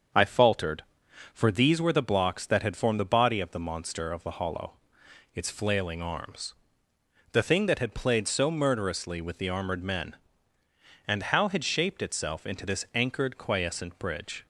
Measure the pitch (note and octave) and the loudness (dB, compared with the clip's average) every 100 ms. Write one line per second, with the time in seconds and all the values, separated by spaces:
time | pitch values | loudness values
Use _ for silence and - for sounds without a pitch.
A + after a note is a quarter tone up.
0 | _ G2 G2+ - A#2+ G#2 D#2 D#2 - _ | _ 4 4 6 6 4 -4 -6 -12 _
1 | _ - - - A#2 G#2+ C3+ D#3+ E3 D3+ | _ -20 -20 2 2 4 4 4 2 0
2 | A#2+ G2+ F#2 F2 - G#2 G#2+ F2 A#2 G#2+ | 2 4 4 0 0 0 0 0 2 2
3 | G2 A#2 A#2+ A2 F2 F2 E2+ E2 E2 - | 4 6 6 2 -4 -4 -4 -6 -6 -6
4 | E2 E2+ E2+ - E2+ - - _ _ _ | -4 -4 -8 -4 -4 -4 -10 _ _ _
5 | - - _ - - - G#2 G2+ F2+ E2 | -20 -20 _ -8 -8 -4 0 0 -2 -6
6 | E2+ D#2+ - - - _ _ _ _ _ | -6 -6 -10 -12 -14 _ _ _ _ _
7 | _ _ _ A#2+ - F3+ G#3 D3+ A#2 - | _ _ _ 0 4 2 2 0 -2 -2
8 | B2+ A#2 G2+ - C#3+ D#3+ C#3 A#2+ F#2+ E2+ | 2 2 0 0 0 2 0 2 -2 -4
9 | - E2+ E2 - F#2 F#2 F#2+ F#2 F#2 F#2 | -6 -6 -6 -4 -4 -2 -2 -4 -4 -4
10 | D#2+ - _ _ _ _ _ _ - - | -6 -14 _ _ _ _ _ _ -20 -14
11 | - G#2 - D#3 G3+ F#3 - - F3+ - | -4 -4 0 0 2 -2 -2 -2 -2 -4
12 | F2+ - D#2 D#2+ - F#2+ F#2 G2 - A#2+ | -8 -4 -6 -6 -8 -8 -4 -4 -4 -2
13 | B2+ - C3+ - - G2 F2 - F2 - | -2 -2 -4 -4 -2 -2 -2 -4 -10 -8
14 | F#2 D2+ - - | -6 -6 -10 -14